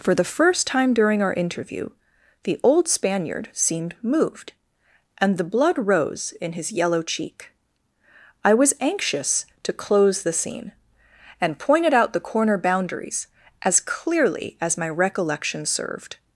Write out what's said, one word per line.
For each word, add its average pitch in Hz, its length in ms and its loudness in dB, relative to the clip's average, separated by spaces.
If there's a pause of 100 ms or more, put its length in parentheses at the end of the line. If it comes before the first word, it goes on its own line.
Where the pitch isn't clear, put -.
For 185 140 2
the 180 80 2
first 349 420 2
time 262 300 2
during 214 260 2
our 190 120 0
interview - 580 -6 (520)
the 175 200 -2
old 330 240 4
Spaniard - 640 -2
seemed 165 480 -4
moved, 254 520 -2 (680)
and 196 180 2
the 185 60 -2
blood 254 340 2
rose 190 640 0
in 170 120 -6
his 165 180 -8
yellow 170 320 0
cheek. - 480 -8 (920)
I 208 120 8
was 277 260 4
anxious 285 640 -2 (160)
to - 100 -4
close 202 520 2
the 170 100 -2
scene, - 380 -6 (680)
and 165 200 -2
pointed 320 340 2
out 233 200 2
the - 140 -4
corner 220 300 2
boundaries 185 680 -2 (340)
as 190 180 2
clearly - 800 -2
as 170 200 -2
my 165 100 -4
recollection 156 760 -2
served. - 500 -6 (180)